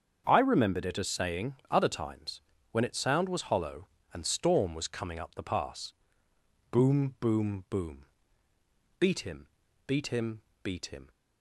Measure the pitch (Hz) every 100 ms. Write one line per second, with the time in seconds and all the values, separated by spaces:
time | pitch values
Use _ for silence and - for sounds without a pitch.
0 | _ _ - 185 269 202 104 90 92 101
1 | 95 - 90 85 120 135 _ 170 190 -
2 | 73 69 - - _ _ _ 113 120 -
3 | 131 147 190 180 - 104 76 69 - _
4 | _ 87 82 - 170 175 92 80 - -
5 | 92 82 85 - - 101 67 - - _
6 | _ _ _ _ _ _ _ 120 131 143
7 | 135 - 117 110 107 101 - 101 82 69
8 | - _ _ _ _ _ _ _ _ _
9 | 190 160 92 71 69 _ _ _ - 139
10 | 143 120 113 110 _ _ 104 90 - 69
11 | 69 _ _ _